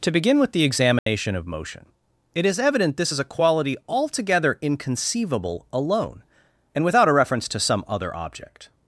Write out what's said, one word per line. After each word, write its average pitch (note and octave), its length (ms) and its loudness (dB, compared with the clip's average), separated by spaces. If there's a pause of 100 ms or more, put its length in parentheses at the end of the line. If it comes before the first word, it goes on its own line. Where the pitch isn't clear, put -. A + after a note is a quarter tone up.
To F3 100 0
begin F#3+ 280 2
with C4+ 120 2
the E3 120 2
examination B2 720 2
of F2 100 -6
motion; D#2+ 400 -10 (480)
it E3+ 100 -2
is F#3+ 140 0
evident A#3 400 0
this E3 160 -2
is C#3+ 80 -4
a C#3 60 -2
quality D#3+ 500 2 (100)
altogether G3 760 0
inconceivable C#3 1120 -4
alone, C#3+ 500 -4 (500)
and D3+ 120 0
without G3+ 240 6
a D3 40 4
reference C3 360 2
to G#2+ 100 -6
some G2+ 260 0
other F2 300 -6
object. - 540 -12 (180)